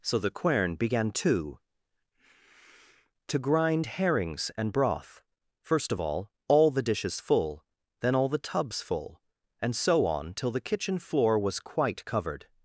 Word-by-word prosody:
So -, -, +1 dB
the -, -, -1 dB
quern 90 Hz, -4 st, +1 dB
began 115 Hz, +2 st, 0 dB
to 75 Hz, -7 st, 0 dB, 1.7 s
to 145 Hz, -, 0 dB
grind 160 Hz, +3 st, +2 dB
herrings 155 Hz, -, -1 dB
and 110 Hz, -1 st, -2 dB
broth; 135 Hz, -3 st, -1 dB, 0.4 s
first 160 Hz, -3 st, 0 dB
of -, -, -2 dB
all, 90 Hz, +5 st, -4 dB, 0.2 s
all 155 Hz, +2 st, +8 dB
the 135 Hz, -1 st, 0 dB
dishes 110 Hz, -4 st, -1 dB
full, 75 Hz, -2 st, 0 dB, 0.4 s
then 125 Hz, +2 st, +2 dB
all 130 Hz, +1 st, +3 dB
the 150 Hz, +2 st, -3 dB
tubs -, -, -2 dB
full, -, -, -6 dB, 0.4 s
and 120 Hz, +2 st, -1 dB
so 170 Hz, +7 st, +4 dB
on 80 Hz, +1 st, -3 dB
till 125 Hz, +1 st, -2 dB
the 130 Hz, -, -2 dB
kitchen 195 Hz, -1 st, -2 dB
floor 125 Hz, -9 st, +2 dB
was 100 Hz, -2 st, -1 dB
quite -, -, -2 dB
covered. -, -, -4 dB
125 Hz, 150 wpm, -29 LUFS, 95-155 Hz, 1.7 s, all